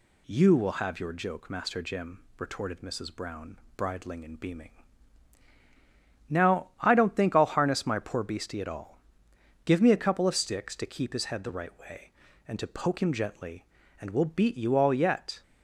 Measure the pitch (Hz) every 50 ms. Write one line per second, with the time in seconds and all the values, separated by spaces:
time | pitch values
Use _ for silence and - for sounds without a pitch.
0 | _ _ _ _ _ - 98 127 180 196 175 131 104 95 - - 107 95 85 -
1 | 92 85 82 78 - 98 80 - - - 98 82 - - - 92 85 - 95 92
2 | 85 85 90 - - - - - 90 - - - 107 92 87 - - 92 - -
3 | 95 - - - 90 85 82 78 80 85 98 - - - - - 98 92 92 92
4 | - 90 87 85 80 80 80 80 - 90 87 80 80 87 _ - - _ _ _
5 | - _ _ - - _ _ _ _ - _ _ _ _ _ _ _ _ _ _
6 | _ _ _ _ _ - 147 165 185 185 185 180 - - _ _ - - 240 226
7 | 226 202 - - 202 185 - 156 151 - - 151 147 139 135 - - 131 110 101
8 | - - - 127 104 101 107 104 - - - 104 95 90 80 73 - - - _
9 | _ _ _ _ _ _ _ _ _ _ _ _ _ - 165 170 214 240 214 180
10 | - 202 190 - 185 190 175 - - - 101 95 - - - - - - - -
11 | 131 117 - 120 - - 120 104 95 - 90 90 85 - _ _ - - 87 -
12 | - _ _ _ - - _ _ _ - 113 104 - - _ - - 175 180 -
13 | 190 175 139 110 110 104 - - 92 85 82 90 _ _ _ _ _ _ _ _
14 | 104 98 95 127 165 160 - - 214 233 - 127 110 117 131 139 139 139 131 127
15 | 156 185 151 - _ - - - _ _ _ _